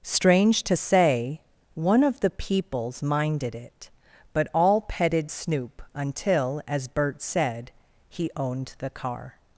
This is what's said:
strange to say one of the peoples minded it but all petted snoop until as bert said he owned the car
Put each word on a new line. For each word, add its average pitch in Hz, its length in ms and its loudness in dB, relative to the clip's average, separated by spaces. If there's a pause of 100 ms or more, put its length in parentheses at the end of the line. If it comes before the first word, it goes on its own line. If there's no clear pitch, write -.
strange 190 600 4
to 190 120 2
say 151 640 2 (320)
one 196 300 4
of 277 160 0
the 190 100 2
peoples 131 720 -4
minded 147 520 -2
it - 360 -16 (440)
but 156 200 0
all 190 280 4
petted 165 500 -2
snoop 139 540 -6 (120)
until 143 720 -2
as 135 220 -4
bert - 340 -2
said 123 500 -4 (360)
he 165 280 -4
owned 131 420 -4
the 135 120 -6
car 120 460 -8 (220)